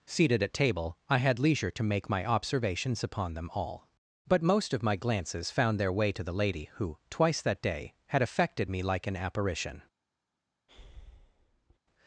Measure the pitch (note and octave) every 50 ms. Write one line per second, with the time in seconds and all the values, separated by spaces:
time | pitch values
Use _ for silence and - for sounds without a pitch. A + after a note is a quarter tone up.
0 | _ - - - E3+ C3+ A#2+ G#2 G2 G2 - - C#3+ C3 G2+ F2 E2 E2 - _
1 | _ - C#3 B2+ C3 C#3 B2 A2 C3 D#3+ D3+ - - F#2 - - A2 G#2+ G#2 G2+
2 | - - G#2 F#2+ F2+ A2+ A#2+ G#2+ - - - C3 A2 G2+ F2+ - - C3 A#2+ -
3 | - - - G#2+ F#2+ E2+ D#2+ E2 E2+ F2 - G2+ F2 - - - _ _ _ _
4 | _ _ _ _ _ - F3+ F3 D#3+ E3 G3 G#3+ G3 - - G#2+ A2 A2 G#2 F2+
5 | - A#2 A2+ G2 E2 - - F2 E2+ - - - B2 A2+ G#2+ G2 G#2 F#2+ F#2 G2+
6 | G#2+ G#2 F#2+ - F2 F2 F2 G2 G#2 G2+ F2+ D#2 D2+ - - - A2 E2 D2+ _
7 | _ _ - - D#3+ E3 D#3 - - - G2+ - - G#2 - D3 - B2+ _ _
8 | _ - - C#3 B2 - - - F3 E3 _ - G2+ E2 F#2+ F#2 F2+ F#2+ F#2+ F#2
9 | - G#2 F#2+ F2 F#2 F2+ _ - G2+ F#2+ E2 - - D2 C#2 D2 - _ _ _
10 | _ _ _ _ _ _ _ _ _ _ _ _ _ _ - - - - - -
11 | - - - - - _ _ _ _ _ _ _ _ _ _ _ _ _ _ _
12 | _